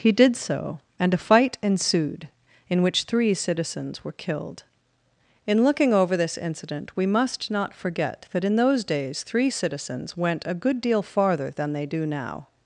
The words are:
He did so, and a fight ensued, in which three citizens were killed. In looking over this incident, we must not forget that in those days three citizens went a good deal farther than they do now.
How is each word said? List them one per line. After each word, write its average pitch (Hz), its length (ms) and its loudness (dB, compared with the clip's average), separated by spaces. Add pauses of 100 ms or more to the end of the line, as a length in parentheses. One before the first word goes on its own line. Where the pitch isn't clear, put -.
He 226 100 6
did 247 240 6
so, 143 440 -6 (200)
and 180 140 4
a 185 40 2
fight 240 440 4
ensued, 180 640 0 (440)
in 180 100 4
which 180 220 2
three 233 320 2
citizens 160 680 -4
were - 80 -8
killed. - 520 -8 (840)
In 214 180 4
looking 277 300 4
over 185 240 4
this 170 220 -2
incident, 151 580 -6
we 190 80 0
must 220 460 -2
not 202 200 -2
forget - 640 -4
that 180 100 -2
in 202 120 2
those 247 280 2
days 139 380 -4
three 254 300 0
citizens 143 680 -6
went 170 300 -2
a 180 80 -2
good 247 260 -2
deal 226 220 2
farther 170 480 0
than 147 220 -4
they 147 120 -4
do 160 220 -4
now. 139 400 -6 (180)